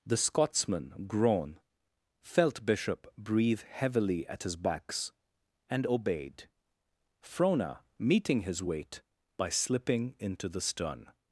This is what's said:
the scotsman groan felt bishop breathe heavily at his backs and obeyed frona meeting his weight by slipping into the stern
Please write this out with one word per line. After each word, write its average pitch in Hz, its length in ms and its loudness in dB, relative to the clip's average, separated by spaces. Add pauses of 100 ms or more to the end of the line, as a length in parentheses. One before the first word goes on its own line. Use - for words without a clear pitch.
the 113 120 2
scotsman - 880 0
groan 104 520 2 (600)
felt 156 440 2
bishop 104 420 0 (100)
breathe 110 440 2
heavily 104 640 0
at - 160 -10
his 87 120 -4
backs 85 560 -4 (580)
and 127 160 -2
obeyed 101 640 -2 (760)
frona 151 580 0 (180)
meeting 139 440 2
his 92 220 -4
weight 82 400 -6 (360)
by 90 120 -2
slipping 123 680 -2
into 98 280 -6
the 87 140 -6
stern 71 500 -6 (200)